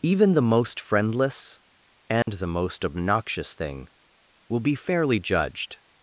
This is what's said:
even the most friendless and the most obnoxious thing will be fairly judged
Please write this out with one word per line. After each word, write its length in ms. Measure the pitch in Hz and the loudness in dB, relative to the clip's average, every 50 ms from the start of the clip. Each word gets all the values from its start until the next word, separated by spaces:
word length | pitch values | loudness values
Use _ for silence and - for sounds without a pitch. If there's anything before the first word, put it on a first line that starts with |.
| - | 2
even 280 | 165 196 190 214 196 | 2 4 4 4 6
the 100 | 180 156 | 6 4
most 380 | 123 113 113 117 120 - - - | 4 4 4 4 2 0 -6 -10
friendless 800 | - - - 104 104 110 113 123 131 139 - - - - - - _ _ _ _ _ _ _ _ _ _ | -4 0 2 2 2 2 2 0 0 0 -2 -8 -12 -14 -16 -18 _ _ _ _ _ _ _ _ _ _
and 240 | 110 117 117 - 104 | 0 0 0 0 -2
the 140 | 87 92 | -4 -4
most 360 | 87 82 87 90 90 - - - | -2 -2 -2 -2 -2 -4 -4 -6
obnoxious 680 | 85 73 87 87 95 104 113 - - - 87 76 - | -4 -4 -2 0 0 0 0 0 -4 -6 -6 -6 -8
thing 380 | - - 82 73 69 67 65 - _ _ _ _ _ _ _ _ _ _ _ | -8 -8 -8 -8 -6 -10 -14 -16 _ _ _ _ _ _ _ _ _ _ _
will 140 | _ 117 117 | _ -4 -2
be 140 | 113 143 | 0 -2
fairly 480 | 147 - - - 180 170 160 139 120 104 | -2 -2 -2 -2 0 0 2 2 2 0
judged 580 | 90 - 95 82 76 65 - - - - - _ _ _ _ _ | 0 0 0 0 0 -2 -4 -10 -12 -12 -12 _ _ _ _ _